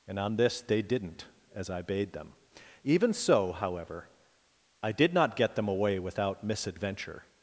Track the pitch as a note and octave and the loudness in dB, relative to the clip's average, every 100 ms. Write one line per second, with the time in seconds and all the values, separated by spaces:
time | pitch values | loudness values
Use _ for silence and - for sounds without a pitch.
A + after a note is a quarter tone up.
0 | - G2 G2+ A2 A#2+ - - A2 G#2 B2 | -6 -4 -2 2 2 2 0 0 2 -2
1 | F2+ D#2+ - _ _ G#2 F#2 F2+ F2 G2 | -2 -12 -20 _ _ -10 -6 -6 -2 -2
2 | G2+ E2 - - _ - - - C3+ E3+ | -2 -6 -14 -20 _ -20 -20 -8 2 4
3 | A#3 G#3 - B2+ F#2 F2 F#2+ F2 E2 E2 | 4 2 4 4 4 -2 -4 -4 -8 -12
4 | - _ _ _ _ _ _ _ A2 G#2+ | -14 _ _ _ _ _ _ _ -6 2
5 | E3 F3 D3 - A2+ - G#2 F#2+ G#2 F#2+ | 4 4 2 2 0 2 -2 0 2 0
6 | F2+ G2 G2 F#2+ G#2 A2 G2+ E2+ G2+ G2+ | -2 -2 -2 -2 -4 -4 -4 -4 -6 -6
7 | - D#2+ - _ | -10 -14 -20 _